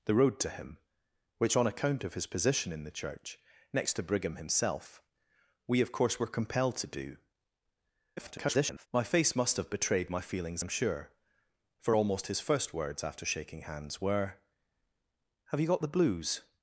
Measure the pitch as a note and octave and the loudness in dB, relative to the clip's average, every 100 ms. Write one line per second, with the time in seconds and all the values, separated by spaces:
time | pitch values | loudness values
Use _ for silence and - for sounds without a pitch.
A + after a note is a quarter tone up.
0 | - G#2+ C3+ G#2 - - C2 D#2+ _ _ | 4 4 4 2 -6 -4 -12 -14 _ _
1 | _ _ _ _ A#2 B2+ A#2 - C#3+ C3+ | _ _ _ _ 2 4 4 2 0 0
2 | F#2+ F#2 - F2+ G#2+ C#3+ F#2 D#2 D2+ - | -2 -4 -4 2 2 2 -2 -6 -8 -6
3 | D2+ C#2+ - - _ - _ C3+ - - | -8 -8 -14 -16 _ -20 _ -2 0 -2
4 | F#2 G2+ F2+ D#2 D#2+ - A2+ C#2+ - - | 0 0 0 -4 0 2 2 -2 -8 -20
5 | _ _ _ _ _ _ - B2 A#2 - | _ _ _ _ _ _ 0 2 2 4
6 | A#2+ - A#2 - A2+ B2 C3 - - C#2 | 2 2 -2 0 0 2 2 0 -6 -6
7 | C2+ - _ _ _ _ _ _ _ _ | -8 -12 _ _ _ _ _ _ _ _
8 | _ - - - C#3 C3+ C#3+ C#3 - B2 | _ -16 -12 -4 0 2 0 -4 -2 -2
9 | A2+ F3 D3 B2+ A#2+ - F2+ G2+ - F#2+ | 2 4 4 2 2 0 -2 -4 2 2
10 | F2+ F2+ - F#2+ E2+ E2+ F2 - A#2 D2+ | 2 -4 -4 -4 -4 -4 -6 0 0 -2
11 | - _ _ _ _ _ _ _ - A2 | -8 _ _ _ _ _ _ _ 2 4
12 | G#2 F#2+ - G2+ - C#3+ - E2 D2 D2+ | 4 0 -2 -4 0 0 0 -4 -4 -4
13 | D#2 - - D2+ D2+ D#2 D#2 D2+ D2 - | -6 -6 -6 -6 -6 -12 -10 -10 -8 -4
14 | F#2+ G2+ G2 - _ _ _ _ _ _ | 0 0 -2 -8 _ _ _ _ _ _
15 | _ _ _ _ _ D3 D#3+ F3+ D3+ F3 | _ _ _ _ _ 0 2 0 0 2
16 | D#3+ F2 D#2+ - _ _ | 2 2 -2 -4 _ _